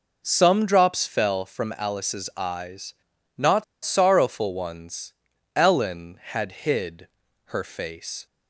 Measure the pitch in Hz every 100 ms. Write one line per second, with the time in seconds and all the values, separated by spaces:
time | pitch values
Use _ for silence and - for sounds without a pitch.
0 | _ _ - - 175 202 214 196 180 -
1 | - - 104 95 95 - 110 110 104 101
2 | 98 104 92 - 92 87 90 95 - _
3 | _ _ _ - 143 202 - _ - -
4 | 185 190 127 - 104 92 87 85 85 -
5 | - _ _ _ _ 143 175 165 101 85
6 | 85 90 - 117 101 - 156 127 87 85
7 | - _ _ _ _ 104 90 - 85 82
8 | - - - _